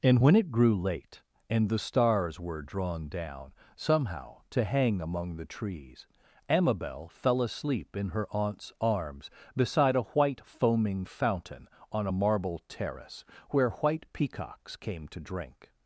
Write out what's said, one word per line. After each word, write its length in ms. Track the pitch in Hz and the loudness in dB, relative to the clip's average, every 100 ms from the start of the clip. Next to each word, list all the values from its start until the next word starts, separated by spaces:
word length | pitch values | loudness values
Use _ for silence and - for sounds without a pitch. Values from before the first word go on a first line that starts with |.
And 200 | 131 123 | 6 8
when 140 | 135 | 8
it 160 | 208 185 | 8 4
grew 280 | 117 117 101 | 4 4 4
late, 440 | 92 82 _ - _ _ _ | 0 -4 _ -20 _ _ _
and 200 | 113 107 | 0 2
the 100 | 110 | 0
stars 600 | - 135 117 107 85 80 | 0 2 4 2 0 -4
were 220 | 87 78 | -8 -8
drawn 480 | 76 98 92 82 76 | -6 -4 -2 -4 -6
down, 440 | 87 80 69 67 _ - | -6 -8 -10 -16 _ -20
somehow, 640 | - - 156 117 80 - - _ | -10 0 0 0 -6 -12 -18 _
to 120 | - | -4
hang 380 | 101 139 127 98 | 0 2 2 0
among 340 | 82 87 87 | -2 -4 -4
the 100 | 82 | -8
trees, 640 | 80 - 107 85 65 - - _ _ _ - | -10 -8 -6 -6 -12 -20 -20 _ _ _ 0
Amabel 640 | 165 165 98 76 65 82 | 2 2 0 -6 -10 -14
fell 320 | - 131 127 | -2 0 2
asleep 560 | 120 - 147 127 69 101 | 0 -4 -4 -4 -4 -6
in 120 | 98 | -4
her 180 | 107 101 | -2 -4
aunt's 400 | 104 104 104 - _ | -2 -2 -4 -16 _
arms 500 | 113 104 78 71 - - - | -2 0 -4 -10 -18 -20 -10
beside 400 | 131 123 - 135 | -2 0 4 4
a 80 | 127 | 2
white 380 | 113 147 143 135 | 0 0 0 0
foaming 600 | - - 120 117 107 95 | -14 0 2 2 0 -2
fountain 640 | 92 - 123 92 - 65 - _ - | -6 -2 -2 -2 -8 -18 -18 _ -6
on 160 | 107 98 | -4 -2
a 60 | |
marble 500 | 92 101 107 92 85 _ | 0 2 0 -2 -8 _
terrace, 560 | - 87 65 - - - - - | -6 -6 -6 -16 -20 -20 -20 -2
where 220 | 139 123 | 0 0
white 340 | - 151 160 - | 0 -2 -2 -8
peacocks 600 | - 143 - 71 - - | -4 -4 -4 -10 -12 -18
came 320 | - - 85 78 | -10 -8 -8 -10
to 100 | 92 | -12
drink. 520 | 76 92 69 - - _ | -8 -8 -8 -14 -20 _